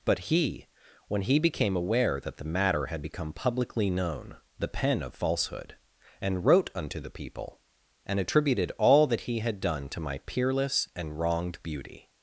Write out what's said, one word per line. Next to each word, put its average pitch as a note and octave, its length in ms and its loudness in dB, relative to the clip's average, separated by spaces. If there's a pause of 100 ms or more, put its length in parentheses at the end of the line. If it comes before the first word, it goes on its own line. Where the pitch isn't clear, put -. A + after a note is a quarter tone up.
But G2+ 140 2
he, A#2+ 480 -2 (400)
when G2+ 160 -2
he C3 160 4
became C3 360 2
aware F2+ 440 2
that D2 180 -8
the D2+ 80 -10
matter E2 420 2
had D#2 160 -6
become D#2 320 -6
publicly A#2+ 580 0
known, E2+ 460 -4 (220)
the F2 100 -2
pen C3 340 0
of C2 120 -8
falsehood, - 600 -2 (460)
and F#2+ 240 0
wrote E3+ 300 6
unto D#2+ 240 -6
the C#2 120 -10
people, - 500 -10 (440)
and G2 140 0
attributed A2 600 2
all C#3 280 8
that B2 140 0
he A#2 200 -4
had G#2+ 200 -2
done D2+ 280 -2
to - 120 -6
my C#2+ 180 -4
peerless C3+ 760 -2
and D2+ 240 -6
wronged E2+ 440 0
Beauty.' - 460 -8 (140)